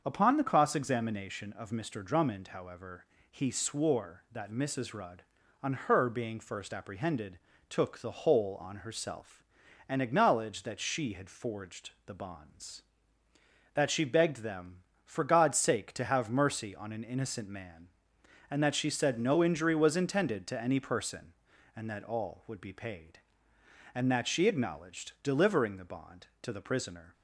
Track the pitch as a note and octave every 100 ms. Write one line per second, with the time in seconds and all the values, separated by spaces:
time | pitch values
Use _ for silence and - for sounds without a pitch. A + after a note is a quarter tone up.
0 | C#3+ - G#3 D4 - D#3+ C#3+ D3+ C3+ A#2+
1 | A2+ G#2 G2 - G#2 G#2 A2 A2+ G#2 A2
2 | F#2+ D3+ D3 G2 F#2+ F#2+ F2+ F2+ F#2 F2+
3 | _ _ _ - C3+ - - D3 D#3 B2
4 | F#2 E2+ _ A#2 G2+ A2+ C#3+ C3 A#2 G#2+
5 | F2+ F2+ _ _ _ _ C3+ C3 - A3
6 | B2 A2+ A2+ A2 - G#2+ F#2+ G2+ G2 F#2+
7 | D#3+ C3+ G#2 F2+ _ _ _ - C#3 -
8 | A#2 - E3 C3 G2+ G2 F2+ G2+ A2+ -
9 | - E2 - - _ _ - - - C3+
10 | B2+ D#3 A3+ B2 A2 G#2 A#2+ G#2 - -
11 | C3+ F#2+ F#2 - B2 G2+ F#2 - - _
12 | - F#2+ G2 D#2+ D2+ - - - _ _
13 | _ _ _ _ _ _ _ - C#3+ -
14 | D3 D#3+ E3 B2 A2 F#2 F2+ F2+ _ _
15 | _ - C#3 E3+ D#3 - - A#2 - -
16 | A#2+ C3 G#2+ B2+ C#3+ - G#2+ E2+ G#2+ A2
17 | A2+ B2+ C3 - G2+ G2 F2+ E2 E2+ _
18 | _ _ _ - - C#3+ D3 C#3+ D3+ -
19 | D3 A#2 A#2+ D3+ E3+ D#3 D#3+ D#3+ D#3 D#3+
20 | F3+ G3 D#3+ G2+ F2+ B2+ B2 C3+ - A#2
21 | - E2+ D#2+ _ _ _ _ A2+ A2 G#2
22 | - A#2 F#2+ - - G2+ G2 F#2+ A#2+ F#2
23 | D#2+ - _ _ _ _ _ - - B2
24 | B2+ B2+ A#2 - G3+ F3 A2 D2+ F2+ -
25 | - _ C#3+ C3+ G3+ F3+ A2 F#2+ F2+ F2
26 | D#2+ F2 - _ - G2+ - C3 G#2 F2
27 | E2 _